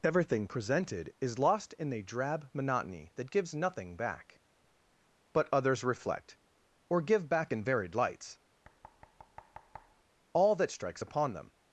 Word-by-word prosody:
Everything 160 - +3
presented 130 - -1
is 125 -4 -2
lost 200 +10 +3
in 150 -5 -4
a 110 - -5
drab 130 +8 -3
monotony 125 - -2
that 125 +1 -7
gives 185 -3 0
nothing 150 - -3
back. - - -6 0.9
But - - +3
others 135 -2 +4
reflect, 125 -1 -3 0.5
or 175 0 +4
give 200 -3 +3
back 160 -1 +2
in 110 -1 -2
varied 100 -10 +1
lights, - - -1 2.0
all 195 +5 +7
that 190 - +2
strikes - - -7
upon 150 -6 -1
them. - - -13
135 Hz, 135 wpm, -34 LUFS, 120-170 Hz, 2.0 s, all